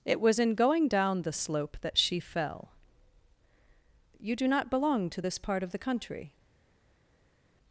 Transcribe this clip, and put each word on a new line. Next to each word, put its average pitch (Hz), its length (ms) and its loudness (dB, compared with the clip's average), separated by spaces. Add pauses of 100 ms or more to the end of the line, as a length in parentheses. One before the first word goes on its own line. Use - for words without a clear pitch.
It 196 140 2
was 220 200 4
in 233 160 2
going 285 320 4
down 190 340 2
the 160 100 -4
slope 151 500 -4
that - 160 -2
she - 220 2
fell." - 540 -6 (1500)
"You 226 160 -2
do 254 120 0
not 262 220 2
belong 262 420 2
to - 100 -6
this 180 180 -2
part 190 260 -2
of 180 80 -8
the 202 60 -6
country?" - 560 -4 (1400)